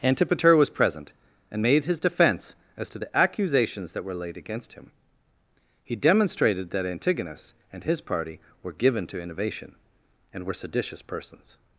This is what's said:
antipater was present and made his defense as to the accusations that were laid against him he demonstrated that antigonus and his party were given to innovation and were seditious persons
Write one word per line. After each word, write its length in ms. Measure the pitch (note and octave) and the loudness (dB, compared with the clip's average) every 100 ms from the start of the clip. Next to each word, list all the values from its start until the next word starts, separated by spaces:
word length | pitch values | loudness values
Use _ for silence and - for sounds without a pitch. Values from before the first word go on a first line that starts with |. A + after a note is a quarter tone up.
antipater 520 | B2+ C3 E3 - E3 | 2 2 2 4 6
was 140 | D#3+ D3 | 6 4
present 440 | - G#2+ D2+ D2 _ _ _ _ | 4 0 0 -16 _ _ _ _
and 140 | G#2+ | 0
made 220 | A2+ D3 | 4 4
his 140 | C#3+ E3+ | 2 -2
defense 560 | F3 - D#3 F2 - - _ - | -2 4 4 4 -8 -18 _ -10
as 140 | A2 | -8
to 100 | G2+ | -8
the 180 | G#2 C3+ | -4 2
accusations 760 | F#3 - F#3+ C#3 A#2 - F2 | 2 2 2 2 2 -4 -6
that 100 | G#2 | -6
were 120 | F#2+ | -6
laid 220 | F2+ F2 E2+ | -6 -6 -8
against 360 | D#2+ A2+ - | -8 -8 -8
him 180 | - C2 _ _ _ _ _ _ _ _ _ | -18 -20 _ _ _ _ _ _ _ _ _
he 100 | _ | _
demonstrated 760 | A2+ C#3 G#3 G#3 - A#2+ F#2 F2+ | 2 4 4 2 2 2 2 -2
that 160 | G2 F2+ | -2 -2
antigonus 680 | F2 - D#3+ F2 D2 - _ _ | -2 -2 -2 -6 -10 -18 _ _
and 120 | F2+ | -8
his 180 | F2+ E3 | -4 -4
party 400 | - F2 D#2+ D#2+ _ _ | -2 -4 -4 -10 _ _
were 100 | F#2 | -12
given 340 | E2 B2 A#2 E2+ | 2 2 2 -4
to 140 | F#2 | -8
innovation 540 | F2 E2+ G#2+ - - _ _ _ _ _ _ | -8 -4 -6 -6 -14 _ _ _ _ _ _
and 120 | F#2+ | -10
were 80 | F2+ | -6
seditious 500 | F#2 - A#2+ - - | -6 -4 -4 -4 -10
persons 540 | - - - - - - _ | -10 -10 -10 -18 -20 -20 _